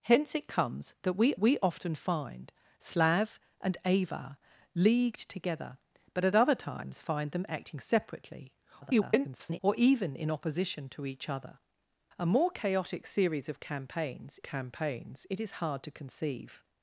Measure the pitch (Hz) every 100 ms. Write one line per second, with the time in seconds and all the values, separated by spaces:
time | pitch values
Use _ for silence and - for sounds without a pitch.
0 | - 269 294 302 - - 127 131 - -
1 | 185 180 247 226 214 285 185 - 175 156
2 | - 165 127 123 127 _ _ _ - 175
3 | 160 175 220 - _ _ 196 180 185 190
4 | 185 - - 139 _ _ _ 170 190 240
5 | 247 - - - 180 156 127 131 _ _
6 | _ 185 185 214 262 262 - 127 131 135
7 | - 151 147 175 - 160 - 135 - 220
8 | - - - 135 131 _ _ - 135 233
9 | - 269 277 127 - 170 190 233 240 262
10 | 175 135 156 156 165 147 185 - 135 -
11 | 139 135 - 135 131 - _ _ _ _
12 | _ - 170 220 349 - 202 190 180 170
13 | - - 180 156 131 143 - 143 135 170
14 | 151 123 147 - - 139 127 - 156 120
15 | 117 135 - 190 220 - 165 139 - -
16 | 135 - 156 127 - - _ _